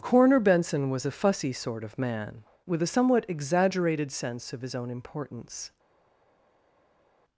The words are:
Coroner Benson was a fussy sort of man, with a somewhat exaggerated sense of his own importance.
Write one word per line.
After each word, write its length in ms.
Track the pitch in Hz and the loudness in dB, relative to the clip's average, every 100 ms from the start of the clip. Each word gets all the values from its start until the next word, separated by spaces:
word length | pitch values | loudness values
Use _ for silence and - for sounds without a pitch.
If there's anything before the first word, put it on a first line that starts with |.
Coroner 380 | - 247 262 269 | 4 6 8 6
Benson 500 | 202 175 170 151 139 | 6 4 2 -2 0
was 160 | 131 | -2
a 60 | 139 | -4
fussy 420 | - 196 190 139 | 0 0 0 -4
sort 300 | 123 131 113 | -4 -8 -8
of 160 | 107 - | -10 -4
man, 440 | 123 113 107 113 - _ | -4 -4 -8 -12 -20 _
with 160 | - 165 | -6 -2
a 60 | |
somewhat 440 | 165 254 254 240 226 | 0 2 4 2 0
exaggerated 840 | 160 139 175 190 185 170 156 143 | -8 0 2 2 2 0 0 -4
sense 400 | - 131 120 - | -4 -6 -8 -10
of 80 | 120 | -10
his 140 | 127 | -8
own 160 | 127 120 | -6 -6
importance. 840 | 123 - 151 135 117 - - - _ _ _ _ _ _ _ _ _ _ _ _ _ _ _ _ | -8 -10 -12 -10 -12 -12 -14 -16 _ _ _ _ _ _ _ _ _ _ _ _ _ _ _ _